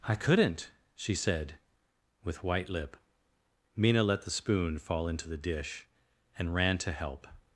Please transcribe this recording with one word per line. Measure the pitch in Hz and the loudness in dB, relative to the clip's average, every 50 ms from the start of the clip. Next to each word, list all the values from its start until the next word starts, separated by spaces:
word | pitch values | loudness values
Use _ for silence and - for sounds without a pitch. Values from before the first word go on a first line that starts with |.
| - | 0
'I | - 110 | -2 -2
couldn't' | - - 139 165 220 202 107 82 - - - _ _ _ _ _ | 0 4 4 6 6 4 2 0 -4 -10 -16 _ _ _ _ _
she | - - - 98 | -8 -4 -2 -2
said, | - - 107 87 80 78 71 - - _ _ _ _ _ _ _ _ _ _ _ _ - | 0 0 0 0 0 -2 -6 -10 -18 _ _ _ _ _ _ _ _ _ _ _ _ -8
with | 90 80 - - | -8 -6 -4 -2
white | 90 87 95 90 - | 0 0 0 0 -2
lip. | 92 82 73 71 - - _ _ _ _ _ _ _ _ _ _ _ _ _ _ _ | -4 -6 -6 -6 -12 -20 _ _ _ _ _ _ _ _ _ _ _ _ _ _ _
Mina | 107 104 117 117 117 107 | 2 4 6 6 6 4
let | 101 101 98 - | 4 2 0 -2
the | 90 | -6
spoon | - - - - 107 95 87 82 78 76 | -8 -4 0 2 2 2 2 0 -2 -4
fall | - - 87 80 82 | -4 -2 -2 0 0
into | 85 82 82 - 82 | -2 -2 -4 -6 -8
the | 82 | -10
dish | 76 78 87 82 76 76 - - - - _ _ _ _ _ _ _ _ _ _ | -6 -4 -4 -4 -4 -6 -8 -10 -14 -16 _ _ _ _ _ _ _ _ _ _
and | - 92 85 85 | -4 -4 0 2
ran | 90 90 92 95 87 | 2 2 2 2 0
to | - 98 | -2 -6
help. | 78 - - 71 67 - - - - - _ _ _ | -4 -4 -6 -8 -8 -10 -14 -20 -20 -20 _ _ _